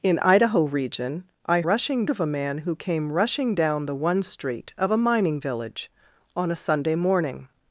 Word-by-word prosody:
In 185 -3 +4
Idaho 195 0 +5
region, 140 +2 -3 0.2
I 175 0 +3
rushing 230 - +1
of 285 -9 -1
a 165 - +1
man 140 0 -3
who 165 +1 -3
came 160 -4 -3
rushing 225 - +1
down 150 -3 +1
the 140 -1 -4
one 175 +7 +1
street 135 -10 -7
of 190 +2 +1
a 220 - +4
mining 220 -10 +2
village 120 -6 -6 0.5
on 180 -1 -1
a - - -3
Sunday 155 -1 0
morning. 170 -7 0
165 Hz, 180 wpm, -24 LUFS, 145-190 Hz, 0.5 s, Idaho